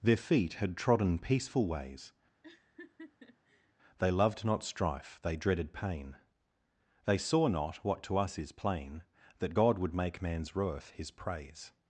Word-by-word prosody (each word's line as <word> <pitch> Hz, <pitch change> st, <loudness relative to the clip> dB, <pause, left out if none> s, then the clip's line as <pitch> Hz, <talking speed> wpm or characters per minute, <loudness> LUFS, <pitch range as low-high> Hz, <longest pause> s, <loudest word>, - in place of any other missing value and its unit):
Their 115 Hz, +1 st, +7 dB
feet 80 Hz, -5 st, +2 dB
had 95 Hz, -5 st, -3 dB
trodden 100 Hz, -8 st, +4 dB
peaceful 130 Hz, +1 st, +1 dB
ways; 65 Hz, -5 st, -7 dB, 1.9 s
They 95 Hz, -, +3 dB
loved 105 Hz, +5 st, +3 dB
not 110 Hz, -1 st, +1 dB
strife, -, -, -3 dB
they 80 Hz, -1 st, -2 dB
dreaded 85 Hz, -1 st, 0 dB
pain; 75 Hz, -8 st, -6 dB, 0.9 s
They 100 Hz, -2 st, +4 dB
saw 160 Hz, +8 st, +4 dB
not, 80 Hz, -4 st, -1 dB
what -, -, -1 dB
to 95 Hz, -, -1 dB
us 100 Hz, -1 st, 0 dB
is 75 Hz, -2 st, -7 dB
plain, 80 Hz, -5 st, -4 dB, 0.4 s
That 85 Hz, -, -3 dB
God 110 Hz, +1 st, +6 dB
would 90 Hz, 0 st, -2 dB
make 90 Hz, 0 st, -2 dB
man's 80 Hz, -3 st, -4 dB
worth 95 Hz, -7 st, -3 dB
His -, -, -10 dB
praise. -, -, -9 dB
90 Hz, 145 wpm, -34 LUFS, 80-105 Hz, 1.9 s, Their